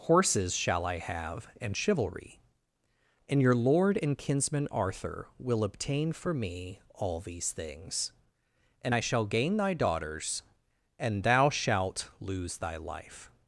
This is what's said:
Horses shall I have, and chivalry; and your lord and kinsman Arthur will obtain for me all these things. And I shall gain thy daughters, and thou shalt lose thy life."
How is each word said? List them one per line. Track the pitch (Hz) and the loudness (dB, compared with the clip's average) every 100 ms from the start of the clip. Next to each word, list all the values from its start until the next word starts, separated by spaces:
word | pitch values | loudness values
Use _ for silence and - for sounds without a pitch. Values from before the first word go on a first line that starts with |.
Horses | - 170 190 110 90 | 6 4 6 2 0
shall | - - 87 | 0 0 0
I | 87 87 | 0 -4
have, | - 85 82 95 - - | -6 -6 -6 -8 -12 -8
and | 113 101 | -6 -2
chivalry; | - 185 92 - - - _ _ _ _ _ _ _ _ - | 0 2 0 -4 -14 -20 _ _ _ _ _ _ _ _ 0
and | 143 | 4
your | 127 | 6
lord | 123 123 160 196 196 | 6 6 6 6 2
and | 151 139 | 0 0
kinsman | - 139 - 147 143 | 0 0 2 0 -2
Arthur | 107 95 - 85 82 - - | 0 0 -2 -8 -8 -12 -8
will | 127 113 | 0 2
obtain | 104 - - 143 160 | 2 -2 -2 0 0
for | 156 180 | -2 -2
me | 151 98 90 90 101 _ | -2 -2 -6 -10 -14 _
all | - 98 85 | -6 -4 -2
these | 90 87 - | -6 -6 -6
things. | - 80 73 - - - _ _ _ _ _ _ _ | -6 -8 -10 -8 -6 -6 _ _ _ _ _ _ _
And | 127 | -2
I | 120 | 0
shall | - 120 | 0 0
gain | 107 110 143 214 | 0 0 0 0
thy | 196 | -2
daughters, | 170 107 82 80 78 - - _ _ _ _ _ _ | 0 0 0 -4 -8 -8 -8 _ _ _ _ _ _
and | 123 104 | -2 0
thou | 104 127 143 | 4 6 4
shalt | - - 101 95 - - _ | 2 0 2 0 -4 -12 _
lose | 95 95 87 - | -6 -4 -6 -6
thy | 85 82 | -8 -6
life." | 80 78 - - - _ | -8 -10 -12 -20 -20 _